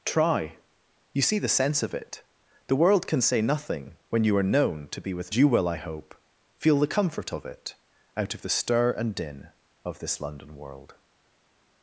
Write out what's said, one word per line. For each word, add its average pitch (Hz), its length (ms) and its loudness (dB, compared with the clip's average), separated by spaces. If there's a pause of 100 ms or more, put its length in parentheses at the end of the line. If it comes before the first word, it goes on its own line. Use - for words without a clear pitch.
Try; 139 520 0 (560)
you 139 80 2
see 208 180 0
the 139 80 -2
sense 143 360 2
of 104 100 -4
it: - 300 -10 (440)
the 135 80 4
world 175 320 4
can 139 140 0
say 120 200 2
nothing 110 560 -2 (120)
when 113 140 2
you 107 140 4
are 98 60 4
known 95 460 0
to - 120 -10
be 95 120 -4
with 87 200 -6
You 135 140 6
will, 101 200 4
I 85 80 -2
hope, 80 380 -10 (420)
feel 151 240 4
the 147 80 4
comfort 165 440 -2
of 78 140 -6
it, - 300 -12 (400)
out 104 180 -2
of - 80 -10
the 92 80 -8
stir 120 420 0
and 113 220 -2
din 73 360 -8 (340)
of 87 160 -8
this - 200 -6
London 73 360 -10
world. 69 400 -14 (880)